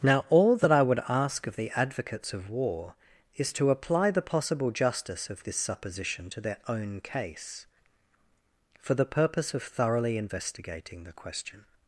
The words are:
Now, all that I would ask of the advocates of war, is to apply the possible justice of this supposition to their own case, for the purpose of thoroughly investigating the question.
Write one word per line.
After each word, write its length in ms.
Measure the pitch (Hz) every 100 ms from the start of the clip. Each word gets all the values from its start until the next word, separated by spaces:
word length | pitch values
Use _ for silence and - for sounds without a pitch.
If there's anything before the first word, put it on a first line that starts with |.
Now, 220 | 139 135 -
all 260 | 160 214 240
that 140 | 165
I 100 | 147
would 180 | 131 120 -
ask 380 | 127 139 -
of 100 | 117
the 160 | - 113
advocates 580 | - 131 131 - 110 -
of 160 | 101 95
war, 460 | 117 127 82 87 - _ _ _
is 200 | - 139
to 160 | - 139
apply 420 | 135 - 170 202
the 100 | 190
possible 500 | - 160 - 151 127
justice 580 | 110 127 - - 87 -
of 140 | 98
this 120 | -
supposition 760 | - - 104 101 90 92 - 90
to 140 | 110
their 160 | 107 98 -
own 320 | 113 104 98
case, 680 | - 139 95 - - - - _ _ _ _ _ _ _ _ _ _ _
for 140 | -
the 100 | 135
purpose 480 | 131 151 160 165 156
of 100 | 135
thoroughly 540 | - - 117 117 117 110
investigating 840 | 104 92 - - - 82 - 87
the 100 | 85
question. 560 | - - - - 101 104 _